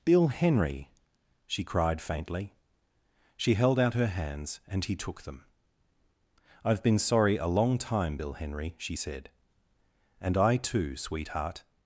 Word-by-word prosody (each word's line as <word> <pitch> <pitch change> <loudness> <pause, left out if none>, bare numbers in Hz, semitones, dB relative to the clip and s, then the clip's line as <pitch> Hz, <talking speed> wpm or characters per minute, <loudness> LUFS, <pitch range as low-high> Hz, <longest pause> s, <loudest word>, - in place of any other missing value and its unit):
"Bill 170 0 +7
Henry!" 105 - +1 0.5
she - - -3
cried, 80 -1 0
faintly. 85 +5 -6 0.8
She 120 - +3
held 125 +4 +4
out 120 -1 +4
her 120 0 +2
hands 75 -6 -5
and 95 -2 -2
he - - -3
took - - -8
them. - - -14 1.2
"I've 110 -3 +1
been 110 -3 +5
sorry 105 -2 +4
a 85 - -3
long 110 +8 +3
time, 105 - -2
Bill 75 -2 -7
Henry," 75 +3 -8
she - - -6
said. 70 -3 -6 0.9
"And 90 +1 -1
I, 110 +6 +6
too, 80 - -2
sweetheart." 80 -1 -5
95 Hz, 140 wpm, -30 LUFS, 80-115 Hz, 1.2 s, Bill